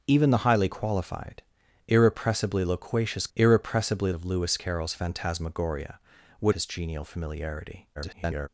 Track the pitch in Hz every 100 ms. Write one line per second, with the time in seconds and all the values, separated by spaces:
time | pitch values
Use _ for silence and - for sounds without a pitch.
0 | - 147 147 120 123 110 95 - 110 101
1 | - - - - _ _ _ _ - 117
2 | 113 - 120 107 104 98 90 90 - 117
3 | 113 101 - - 113 113 - 113 - 98
4 | 98 85 87 92 87 - - 85 80 -
5 | 87 82 87 82 80 82 82 73 - -
6 | _ _ _ _ 104 101 - - 82 78
7 | 76 90 78 76 78 76 - - _ 73
8 | 73 - 85 76 71